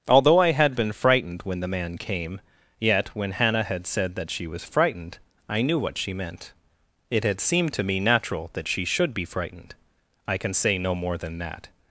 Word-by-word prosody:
Although 145 +7 +8
I 175 -2 +6
had 145 -3 +4
been 115 -4 0
frightened 105 -7 +3
when 95 -2 -5
the 90 - -4
man 90 -2 -4
came, 95 0 -5 0.4
yet, 110 -3 +2
when 100 -2 -3
Hannah 110 +3 +2
had 90 -3 -5
said 95 -2 -2
that 80 - -6
she 85 - -4
was 85 +1 -9
frightened, 85 -1 0 0.3
I 105 +1 -1
knew 155 +6 +2
what - - -4
she 95 - -3
meant. 85 -10 -9 0.6
It 110 - +1
had 100 -3 0
seemed 170 -3 +2
to - - -1
me 95 0 0
natural 115 +3 +2
that - - -6
she 95 - -1
should 155 - +1
be 95 -6 -3
frightened. - - -8 0.5
I - - 0
can 95 - -4
say 95 +3 +3
no 90 0 -1
more 90 0 -3
than 85 0 -9
that." 85 -2 -9
95 Hz, 205 wpm, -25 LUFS, 90-115 Hz, 0.6 s, Although